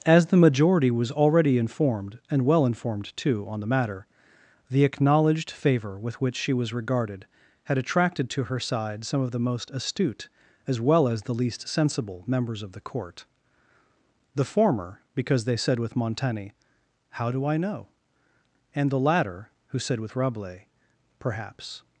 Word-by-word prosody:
As 165 +1 +8
the 185 - +5
majority 160 -2 +7
was 120 0 0
already 150 -2 +5
informed, 115 -3 -1
and 140 -3 +2
well 155 +2 +5
informed, 115 -3 -4
too, 115 -9 -1
on 110 -1 -7
the 105 - -7
matter, 110 -6 -1 0.6
the 135 +2 +3
acknowledged 155 +3 +3
favor 115 -9 -1
with 115 +2 -7
which 130 -2 -1
she 140 - -1
was 120 -3 -2
regarded 115 -5 -3 0.4
had 140 - 0
attracted 175 +2 +1
to 135 +2 -3
her 130 +1 -4
side 110 -3 -4
some 140 +3 -1
of 130 - -1
the 125 0 -5
most 120 0 -2
astute, 135 -3 -3 0.4
as 130 -4 -2
well 155 +3 +5
as 115 -2 -2
the 120 +4 -5
least 120 -2 -3
sensible, 110 - -1
members 120 -4 -2
of 100 - -12
the - - -16
court. - - -10 1.1
The 140 - 0
former, 125 - +1
because 130 -3 0
they 125 -2 0
said 130 +3 +1
with 115 -1 -5
Montaigne, 115 -3 -3 0.6
"How 115 0 -4
do 135 +3 -2
I 150 +1 +1
know?" 195 +6 -4 0.8
and 140 -1 +1
the 135 -1 0
latter, 130 - +1 0.2
who - - -5
said 130 -1 -2
with 110 +2 -10
Rabelais, 105 -7 -4 0.5
"Perhaps." - - -8
125 Hz, 165 wpm, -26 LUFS, 115-145 Hz, 1.1 s, As